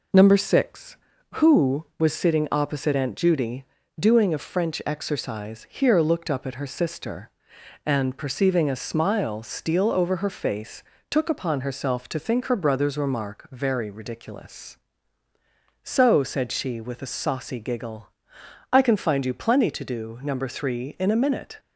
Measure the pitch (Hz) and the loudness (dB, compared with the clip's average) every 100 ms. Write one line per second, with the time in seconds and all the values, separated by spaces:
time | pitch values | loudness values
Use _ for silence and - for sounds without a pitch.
0 | _ 190 196 196 - 156 - - - - | _ 8 8 6 4 2 2 -10 -20 -20
1 | _ _ _ - 320 262 135 139 - _ | _ _ _ 4 6 6 4 0 -6 _
2 | 156 - 175 156 151 147 147 147 156 139 | 0 2 0 2 0 0 -2 -2 0 0
3 | 131 101 170 151 117 127 - _ _ - | -2 2 2 2 0 -4 -12 _ _ 0
4 | 202 233 202 151 - 180 165 - - 151 | 4 4 4 -2 -4 -2 -2 -2 -6 -6
5 | - 143 - 110 104 113 - - 269 190 | -4 -4 -4 -8 -8 -12 -16 0 4 4
6 | 156 165 - 135 135 123 139 - 165 - | 4 0 0 -4 -4 -8 -10 -4 -4 -4
7 | 113 85 104 _ _ - - - - 139 | -10 -10 -12 _ _ -20 -20 -10 -2 0
8 | 131 127 139 - 190 175 147 131 - 156 | 0 -4 -8 0 2 2 0 -2 -4 -2
9 | 170 220 131 107 113 - - 170 208 185 | 0 0 -2 -4 -10 -8 -2 0 0 0
10 | 175 180 196 - 127 104 110 - _ _ | 0 -2 -4 -4 -4 -4 -8 -16 _ _
11 | _ 302 311 294 180 139 135 131 139 127 | _ -2 0 -4 -2 -2 -4 -4 -2 -2
12 | - 156 - 247 - 233 151 131 143 143 | -4 -8 -2 -2 0 0 0 2 0 0
13 | 139 127 101 101 - 123 135 127 107 101 | -2 -2 -6 -10 -18 -4 -2 -2 -4 -8
14 | 110 113 - 101 - - - - _ _ | -10 -10 -10 -14 -14 -18 -20 -20 _ _
15 | _ _ _ _ _ _ _ _ - - | _ _ _ _ _ _ _ _ -4 2
16 | 254 170 131 143 123 - 135 117 113 120 | 4 4 2 -4 -4 -4 -4 -6 -8 -8
17 | 131 - 160 131 - 123 110 120 117 107 | -10 -6 -4 -4 -6 -8 -6 -6 -6 -12
18 | - _ _ - - - _ 262 262 214 | -16 _ _ -20 -20 -20 _ 4 4 2
19 | - 139 127 123 - 269 190 - 127 120 | 2 0 0 -2 0 2 2 -2 -8 -6
20 | 110 120 139 131 123 - 139 120 131 - | -8 -8 -6 -4 -6 -4 -4 -4 -6 -2
21 | 190 226 277 262 - - _ | 0 2 0 -2 -6 -18 _